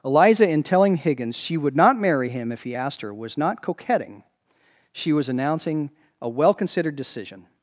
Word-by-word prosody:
Eliza, 205 Hz, -, +6 dB
in 150 Hz, -2 st, +1 dB
telling 185 Hz, +1 st, +4 dB
Higgins 130 Hz, -6 st, -3 dB
she 165 Hz, -, -4 dB
would 145 Hz, -3 st, -2 dB
not 255 Hz, -, +6 dB
marry 150 Hz, -11 st, +1 dB
him 120 Hz, -2 st, -6 dB
if 120 Hz, 0 st, -11 dB
he 125 Hz, 0 st, -8 dB
asked 130 Hz, +3 st, -5 dB
her, 105 Hz, -2 st, -10 dB
was 110 Hz, +1 st, -12 dB
not -, -, -1 dB
coquetting: -, -, -4 dB, 0.7 s
she 160 Hz, -, -3 dB
was 150 Hz, -3 st, +1 dB
announcing 150 Hz, +3 st, -3 dB, 0.3 s
a 120 Hz, -, -5 dB
well 150 Hz, -, +3 dB
considered 175 Hz, -5 st, -3 dB
decision. 100 Hz, -9 st, -12 dB
145 Hz, 180 wpm, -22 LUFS, 125-165 Hz, 0.7 s, Eliza